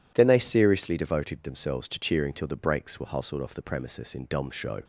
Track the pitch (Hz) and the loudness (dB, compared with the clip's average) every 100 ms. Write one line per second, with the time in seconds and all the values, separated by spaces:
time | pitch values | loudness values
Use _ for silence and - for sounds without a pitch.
0 | _ - 123 127 - 117 104 95 - 85 | _ 4 6 6 6 6 6 4 0 -4
1 | 78 78 73 73 - 65 73 65 - - | 0 -2 -2 -8 -8 -6 -4 -4 -6 -6
2 | - 82 71 - 71 71 80 73 - - | 0 0 0 -4 -6 -2 -2 -2 -4 -12
3 | 69 69 - 73 64 - - 69 64 - | -6 -6 -4 -6 -6 -10 -8 -6 -6 -8
4 | 60 69 65 71 67 - - 52 | -8 -10 -4 -4 -4 -8 -8 -8